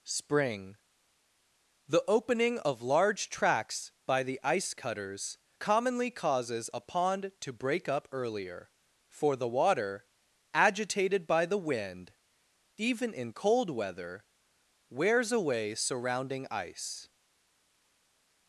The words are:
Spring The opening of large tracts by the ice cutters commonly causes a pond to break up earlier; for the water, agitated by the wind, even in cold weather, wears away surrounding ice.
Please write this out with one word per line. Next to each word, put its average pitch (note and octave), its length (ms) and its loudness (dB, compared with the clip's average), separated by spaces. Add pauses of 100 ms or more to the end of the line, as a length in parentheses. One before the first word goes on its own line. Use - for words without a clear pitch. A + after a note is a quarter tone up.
Spring G#2+ 720 -2 (1080)
The E3 200 4
opening A#3 520 2
of A#2+ 220 -2
large E3 480 2
tracts - 640 0 (160)
by C3 160 2
the C3 200 -4
ice E3 300 0
cutters G2+ 640 -8 (220)
commonly A#3+ 500 0
causes B2+ 640 -2
a A#2+ 60 -6
pond F#3+ 640 -2
to C#3+ 100 -8
break C3 380 -2
up C#3+ 240 -2
earlier; G#2 580 -6 (380)
for D3 260 2
the B2 140 -2
water, A#2+ 560 2 (480)
agitated F#3+ 760 2
by E3+ 180 4
the F#3 120 -2
wind, G#2 560 -4 (640)
even A#3 360 -2
in A#2 200 -6
cold A3 360 4
weather, F#2+ 560 -6 (640)
wears G#3+ 440 2
away A#2+ 420 0
surrounding C3 720 -2
ice. - 600 -8 (1400)